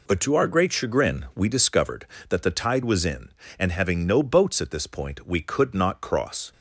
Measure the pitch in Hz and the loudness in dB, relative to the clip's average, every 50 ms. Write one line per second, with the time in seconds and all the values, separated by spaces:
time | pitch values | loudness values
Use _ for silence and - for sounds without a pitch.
0 | _ - 101 92 - 139 147 165 180 - - 165 180 175 - - 131 113 113 135 | _ 0 0 0 2 2 2 2 2 2 4 2 2 2 0 -4 -4 0 2 2
1 | 135 92 71 65 65 65 - - 95 113 123 127 - - - 82 73 - 60 57 | 2 2 0 -4 -8 -10 -4 -2 0 0 2 2 0 2 2 2 0 0 -4 -12
2 | - _ - - - - - - - 92 - - - 117 127 131 120 117 107 90 | -14 _ -20 -20 -6 -4 -4 0 0 -2 -2 0 -2 0 0 0 2 2 2 2
3 | 85 85 69 - - - _ _ - - - - 95 90 85 92 95 87 87 85 | 2 0 -4 -4 -12 -20 _ _ -20 -20 -6 -2 -2 -2 0 0 0 0 0 0
4 | 85 87 104 135 151 127 151 175 202 185 - - - 69 - 76 - - - - | 2 4 4 4 4 4 4 4 4 4 0 -4 -4 -4 -4 -8 -8 -8 -8 -8
5 | 69 71 71 - - - 90 85 - - - - 139 131 - 95 95 95 - _ | -6 -6 -8 -10 -6 -4 -4 -4 -2 -2 0 0 0 0 2 0 0 0 0 _
6 | - - - 69 - - - - - - _ _ | -4 -2 -2 -2 -2 -4 -8 -12 -12 -12 _ _